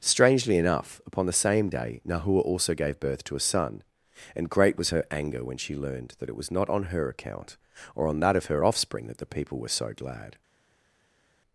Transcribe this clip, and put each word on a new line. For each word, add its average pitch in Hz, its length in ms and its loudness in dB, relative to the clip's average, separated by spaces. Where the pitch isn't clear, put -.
Strangely 123 540 6
enough, 85 480 2
upon 92 220 -2
the - 160 0
same 104 260 2
day 60 400 -6
Nahua 87 320 2
also 87 340 0
gave 76 260 -2
birth 69 260 -2
to 73 100 -6
a 69 40 -4
son, 62 440 -2
and 85 140 -4
great 98 300 6
was 87 140 0
her 82 200 0
anger 73 340 -4
when 64 140 -8
she - 160 -8
learned 67 460 -6
that 62 80 -6
it 57 80 -8
was - 160 -8
not 92 180 0
on 92 240 -2
her 78 140 0
account - 500 -12
or 76 100 0
on 76 140 0
that 92 160 6
of 87 100 2
her 76 180 2
offspring 55 440 0
that 60 100 -12
the - 100 -12
people 71 320 -6
were 57 140 -6
so 57 240 -4
glad. 57 400 -12